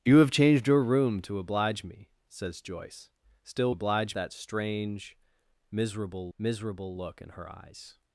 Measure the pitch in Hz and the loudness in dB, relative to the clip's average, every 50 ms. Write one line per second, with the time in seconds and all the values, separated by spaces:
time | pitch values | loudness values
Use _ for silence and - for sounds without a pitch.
0 | _ 123 135 156 156 135 - - 143 147 151 135 113 139 143 143 131 117 127 135 | _ 10 10 10 10 8 6 6 6 6 6 6 6 4 4 4 4 4 2 2
1 | 135 123 107 95 87 - 101 98 90 87 101 104 104 110 110 - - 87 - - | 2 2 0 -2 -4 -6 -8 -8 -6 -4 -2 0 0 0 -2 -4 -10 -12 -16 -16
2 | 104 _ _ _ _ _ - - 101 90 85 - _ - 90 85 85 - - - | -20 _ _ _ _ _ -12 -8 -8 -8 -8 -10 _ -12 -10 -10 -12 -14 -16 -20
3 | - _ _ _ _ - _ _ _ - - - 123 123 123 85 107 104 104 107 | -20 _ _ _ _ -20 _ _ _ -10 -4 -2 0 0 0 -2 -2 0 0 0
4 | 110 107 - 101 90 - - - - - 110 107 107 107 107 104 104 104 101 101 | 0 -2 -4 -6 -6 -6 -10 -16 -14 -6 -4 -4 -2 -2 -4 -4 -4 -6 -6 -8
5 | - - - _ _ _ _ _ _ _ _ _ _ _ 101 107 113 110 98 107 | -12 -16 -20 _ _ _ _ _ _ _ _ _ _ _ -4 -2 -2 -2 -4 -6
6 | 104 92 92 95 92 87 - - 107 117 117 101 107 110 98 92 98 95 92 90 | -8 -8 -8 -8 -10 -10 -8 -4 -4 -4 -4 -4 -6 -8 -8 -8 -10 -10 -8 -8
7 | 90 82 - - - - - 90 85 - - - - - - - - - - _ | -10 -10 -10 -14 -18 -16 -14 -14 -14 -14 -14 -18 -20 -20 -20 -20 -20 -20 -20 _
8 | _ _ | _ _